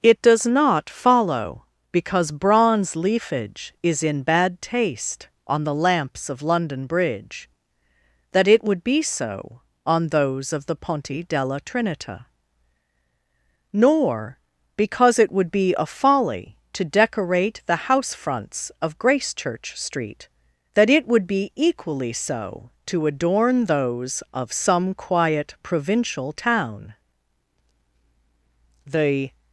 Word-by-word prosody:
It 230 -1 +7
does 230 0 +6
not 275 +3 +3
follow, 250 -2 +1 0.3
because 175 -2 0
bronze 205 +3 +3
leafage 160 - -4
is 165 -2 0
in 150 -3 -1
bad 175 +4 +2
taste 220 - -3 0.2
on 150 +1 -2
the 150 -1 -2
lamps 160 -4 0
of 140 +1 -8
London 155 -5 -2
Bridge, 170 +2 -3 0.8
that 190 +1 +4
it 220 +2 +7
would 200 -5 -2
be 290 +6 +2
so 115 - -6 0.2
on 165 0 +1
those 135 -1 -1
of 145 -2 -5
the 165 - -4
Ponte 150 0 -7
della 135 -4 -2
Trinita; 220 - -6 1.5
nor, 220 - +2 0.4
because 240 +3 +4
it 220 -4 +5
would 190 -3 0
be 190 -2 +1
a 155 - -1
folly 230 - +1 0.2
to 190 - -3
decorate 200 +1 +1
the 170 +9 -1
house 265 0 +2
fronts - - -6
of 160 -1 -5
Gracechurch 260 +3 -1
Street, - - -8 0.5
that 210 +2 +7
it 285 -3 +5
would 230 -6 +3
be 195 0 -3
equally 155 - -1
so 115 0 -7 0.2
to 165 -5 -2
adorn 210 - +2
those 130 - -2
of 130 -2 -7
some 185 0 +1
quiet 165 -6 -1
provincial 170 - -2
town. 125 - -2 1.9
The 140 -3 -1
175 Hz, 120 wpm, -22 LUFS, 145-220 Hz, 1.9 s, It